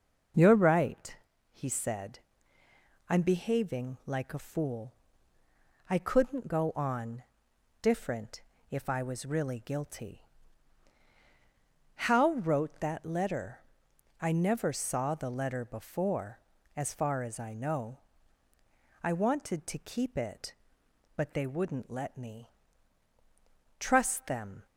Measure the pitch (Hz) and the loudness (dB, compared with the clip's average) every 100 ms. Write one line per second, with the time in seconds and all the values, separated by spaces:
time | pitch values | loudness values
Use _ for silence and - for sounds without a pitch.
0 | _ _ _ - 180 226 170 170 139 - | _ _ _ 8 8 10 8 6 2 -4
1 | - - _ _ _ - 135 - - 104 | -16 -20 _ _ _ -8 -6 -4 -4 -6
2 | 98 - _ _ _ _ _ _ _ _ | -8 -14 _ _ _ _ _ _ _ _
3 | - 180 170 180 220 233 202 127 127 127 | 0 2 4 0 2 0 0 -4 -6 -10
4 | - 135 131 143 - - 147 117 110 _ | -6 -4 -4 -8 -6 -2 -2 -4 -10 _
5 | _ _ _ _ _ _ _ _ - 180 | _ _ _ _ _ _ _ _ -2 -2
6 | - 254 254 277 190 160 160 - 139 123 | 4 4 4 -4 -2 0 0 0 -2 -2
7 | 117 117 - _ _ _ _ _ 226 226 | -6 -10 -14 _ _ _ _ _ 0 0
8 | - 117 107 - - _ _ 139 - 131 | -2 -6 -6 -16 -20 _ _ -6 -2 -2
9 | 127 127 131 156 139 120 - 143 143 - | -2 -6 -4 -2 -2 -4 -4 -6 -6 -10
10 | 110 - - - - - _ _ _ _ | -14 -14 -20 -20 -20 -20 _ _ _ _
11 | _ _ _ _ _ _ _ _ _ - | _ _ _ _ _ _ _ _ _ -6
12 | - 240 302 294 165 143 151 - 151 160 | 4 6 6 4 2 2 2 -2 -4 -4
13 | 160 170 196 151 95 - _ _ _ _ | -4 -2 0 -2 -6 -14 _ _ _ _
14 | _ _ 165 165 180 226 170 135 - 127 | _ _ 0 2 2 2 -2 -2 -4 -2
15 | 135 156 127 123 135 127 117 113 - - | -2 -2 -4 -4 -4 -4 -8 -10 -8 -2
16 | 196 147 101 113 _ _ _ - 143 - | 0 -2 -4 -14 _ _ _ -6 -6 -2
17 | 147 135 120 113 113 110 139 156 110 135 | 0 0 -4 -6 -8 -6 -2 -2 -4 -12
18 | _ _ _ _ _ _ _ _ _ _ | _ _ _ _ _ _ _ _ _ _
19 | 165 170 214 196 - 165 - - - - | -2 2 2 0 -2 -6 -4 -12 -8 -4
20 | 254 - 113 - - - _ _ _ _ | -2 -2 -4 -6 -16 -16 _ _ _ _
21 | _ - 147 147 135 143 185 135 - 123 | _ -6 -4 -2 -4 -2 -2 -4 -6 -8
22 | 139 - 120 110 117 _ _ _ _ _ | -8 -8 -12 -12 -20 _ _ _ _ _
23 | _ _ _ _ _ _ _ _ - 262 | _ _ _ _ _ _ _ _ 2 4
24 | - - - 123 104 - - | 4 -4 -4 -6 -6 -14 -18